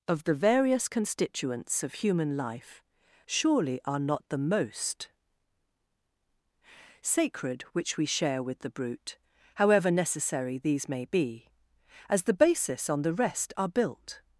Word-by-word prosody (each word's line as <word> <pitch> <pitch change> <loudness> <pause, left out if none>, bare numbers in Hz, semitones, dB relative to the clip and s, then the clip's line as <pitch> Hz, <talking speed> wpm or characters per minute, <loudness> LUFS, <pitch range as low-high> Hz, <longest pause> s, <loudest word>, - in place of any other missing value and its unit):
Of 170 -4 0
the 165 - +2
various 255 - +4
constituents 145 - -2
of 145 - -6
human 165 -9 0
life, 120 -2 -8 0.4
surely 290 - +2
are 140 +1 -2
not 145 +1 -2
the 150 - -3
most 160 +10 -2 1.9
"sacred" 150 - 0
which 175 - -2
we 155 - 0
share 135 -3 0
with 130 0 -7
the - - -8
brute, 125 -3 -8 0.4
however 205 -2 +6
necessary 150 -7 0
these 145 0 -1
may 130 -3 -4
be 125 -10 -2 0.6
as 200 -3 +2
the 230 - +3
basis 300 - +3
on 145 -1 0
the 165 +1 +1
rest 220 +4 -1
are 195 0 -1
built. 210 +1 -3
155 Hz, 135 wpm, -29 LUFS, 135-205 Hz, 1.9 s, however